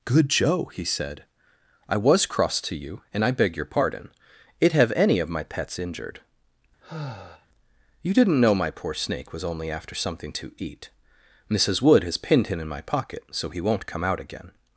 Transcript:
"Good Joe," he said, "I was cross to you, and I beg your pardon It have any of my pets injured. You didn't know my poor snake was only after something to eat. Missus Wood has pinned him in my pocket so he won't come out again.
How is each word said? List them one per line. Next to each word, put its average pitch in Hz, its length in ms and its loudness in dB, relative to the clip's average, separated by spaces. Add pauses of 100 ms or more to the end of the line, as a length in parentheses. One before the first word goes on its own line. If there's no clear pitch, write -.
"Good 139 240 4
Joe," 170 440 2
he 90 100 -8
said, 73 420 -6 (640)
"I - 80 -2
was 127 300 4
cross - 360 -2
to - 140 -8
you, 73 280 -10 (100)
and 104 100 0
I 110 60 2
beg 107 260 0
your 80 120 -6
pardon - 420 -4 (500)
It 170 120 6
have 131 220 4
any 165 260 4
of 80 100 -2
my 80 140 -4
pets - 340 -8
injured. 85 440 -8 (1800)
You 185 100 -2
didn't 196 260 6
know 113 140 6
my 87 160 0
poor - 240 -8
snake - 380 -6
was 85 120 -6
only 80 280 -4
after - 240 -10
something 80 380 -6
to - 220 -10
eat. 73 340 -12 (600)
Missus 101 320 0
Wood 135 220 8
has 85 140 -6
pinned 135 280 2
him 87 140 -4
in 80 80 -6
my 73 140 -6
pocket - 500 -6
so - 180 -6
he 87 100 -8
won't 104 280 0
come 85 160 -4
out 90 160 -2
again. 69 320 -14 (240)